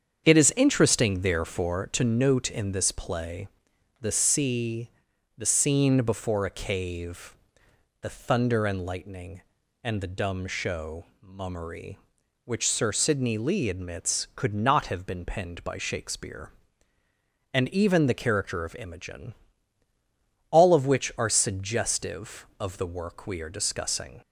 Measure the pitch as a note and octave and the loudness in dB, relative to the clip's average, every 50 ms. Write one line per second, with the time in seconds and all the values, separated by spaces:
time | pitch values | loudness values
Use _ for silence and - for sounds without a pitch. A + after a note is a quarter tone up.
0 | _ _ _ _ _ D#3+ D#3+ D#3+ C#3+ - - B3 C4+ D4 - - E3 - - - | _ _ _ _ _ 8 8 10 8 6 4 4 4 4 6 6 4 4 6 4
1 | B2+ G#2 G2 F#2 F#2 F#2+ E2+ E2 E2 - - - F2+ F2 F2 F#2 G#2+ B2+ - - | 2 2 2 0 0 0 0 0 -2 -4 -4 -4 -2 -2 -2 -4 -6 -4 -2 0
2 | B2 A#2 A2+ A#2+ C3 C#3 C3+ B2+ - - - A#2+ G#2 G2 F#2+ F#2+ F2 - - - | 0 2 2 2 4 4 2 2 0 -4 -6 -4 -4 -2 -2 0 -2 -2 -2 -4
3 | - - F#2 E2 E2 E2 E2+ F#2 G2+ - _ _ _ _ _ _ _ _ _ _ | -8 -6 -6 -6 -6 -8 -8 -10 -12 -14 _ _ _ _ _ _ _ _ _ _
4 | G#2+ G#2 G2 - - - - D#3 C#3+ B2+ B2 A#2+ A#2 A2+ A2+ A2+ A#2 - _ _ | -4 -2 0 2 2 2 2 2 0 0 0 -2 -2 -4 -4 -6 -8 -12 _ _
5 | _ _ _ _ _ _ _ - A2 - - - - D3+ C#3 C#3 C#3 C3+ C3 C3 | _ _ _ _ _ _ _ -4 -2 0 2 2 2 2 4 4 4 4 4 4
6 | A#2+ A2+ G#2+ - - A#2+ G#2+ G2+ G2 F2+ - - - - G2+ F#2 F#2 F2+ F2 F2 | 2 0 -2 -2 -2 -2 -2 0 -2 -4 -6 -8 -4 -4 -4 -2 -2 -6 -6 -8
7 | F2 F2 F2 - - - - _ _ _ _ _ _ _ _ _ _ _ _ _ | -8 -10 -10 -14 -16 -20 -20 _ _ _ _ _ _ _ _ _ _ _ _ _
8 | - G#2 - - - - C3+ A#2+ A#2+ B2 A#2+ A2 G#2+ G#2 G2 F#2+ F2+ F2+ F2+ F#2 | -12 -12 -12 -12 0 2 2 4 4 4 2 2 2 2 0 -2 -4 -6 -6 -8
9 | - - F#2+ F#2 F2+ F2+ F2+ F2+ _ _ _ _ _ _ _ _ - A#2+ A2 G2+ | -8 -12 -14 -14 -12 -14 -14 -16 _ _ _ _ _ _ _ _ -6 -4 -4 -2
10 | G2 F#2 F#2 G2 G#2+ G2 F#2+ F#2 F#2 F#2 - - - G2+ F2+ D#2+ D#2 D#2+ D#2 E2+ | -4 -6 -4 -2 -2 -2 -2 -4 -4 -6 -6 -4 -4 -4 -4 -4 -6 -8 -10 -12
11 | - _ _ _ - F2+ F#2+ F#2+ F#2+ F#2 F2+ E2+ E2 E2 E2+ F2 - F#2+ G2+ _ | -14 _ _ _ -20 -20 -12 -8 -8 -8 -6 -8 -8 -10 -10 -12 -12 -14 -14 _
12 | _ _ _ _ _ _ _ _ _ - A#2 G#2+ - - - - C3 G#2+ G2 - | _ _ _ _ _ _ _ _ _ -8 -6 -2 -2 -2 0 2 0 0 2 0
13 | - - D3+ C3+ B2+ A#2+ A2 G#2+ A2 D3 G#3+ G#3 C#3 G2+ F2+ F#2 F2+ F2 E2+ E2+ | 2 2 2 2 0 0 0 0 0 -2 0 0 0 -2 -4 -4 -8 -8 -10 -6
14 | _ - - - - - _ - - A2 G2+ G#2 G#2+ C3 C#3+ D3 - - G2+ F2+ | _ -2 -2 -2 -4 -8 _ -4 -4 -2 0 2 2 2 2 2 0 -2 -8 -6
15 | F#2 - F#2+ F2+ F2 - - - F#2 F2 E2+ E2+ - F2+ - F#2+ - - - - | -6 -8 -8 -6 -6 -6 -6 -6 -6 -8 -10 -10 -10 -10 -8 -6 -6 -6 -6 -6
16 | - - - - - - - - F2 - - _ _ _ _ _ _ _ _ _ | -6 -8 -10 -10 -10 -12 -12 -14 -14 -16 -20 _ _ _ _ _ _ _ _ _
17 | _ _ _ _ _ _ _ _ _ _ - C3 B2+ - - F#3+ G#3 G#3 F#3 E3+ | _ _ _ _ _ _ _ _ _ _ 0 0 0 2 2 2 4 6 6 6
18 | D3+ B2 A#2 - - B2 G#2+ G2+ F#2+ - - F2 E2 E2 - - - F2+ E2+ F2 | 6 4 2 2 0 0 0 0 -2 -4 -6 -6 -6 -8 -8 -12 -12 -12 -12 -14
19 | - - - C2+ C#2+ A#2+ G#2+ _ _ _ _ _ _ _ _ _ _ _ _ _ | -14 -14 -14 -12 -14 -14 -16 _ _ _ _ _ _ _ _ _ _ _ _ _
20 | _ _ _ _ _ _ _ _ _ _ - D#3+ F3 F3+ F3 D3+ C3 C#3 C3+ B2 | _ _ _ _ _ _ _ _ _ _ 8 8 10 10 8 6 6 4 2 2
21 | - - - - A#2 G#2+ - - - A#2+ G2 F#2+ G2 G2+ A#2 A2+ G2+ - - - | 2 -4 -2 -2 -2 2 2 0 0 0 -2 -4 -6 -2 -2 -2 0 0 -2 -4
22 | - F#2 F2+ E2+ G#2+ - - - - _ _ _ G#2+ F#2+ F#2 - G2 F2 F2 F2 | -4 -6 -8 -10 -12 -14 -16 -18 -20 _ _ _ -8 -8 -6 -6 -6 -6 -6 -8
23 | E2 E2+ - - - A2 F#2+ E2+ D#2+ D#2+ - - - - - - - - - - | -8 -8 -12 -12 -8 -8 -6 -6 -6 -8 -6 -4 -4 -4 -4 -4 -4 -4 -4 -6
24 | - C2+ C2 - _ _ | -8 -12 -16 -20 _ _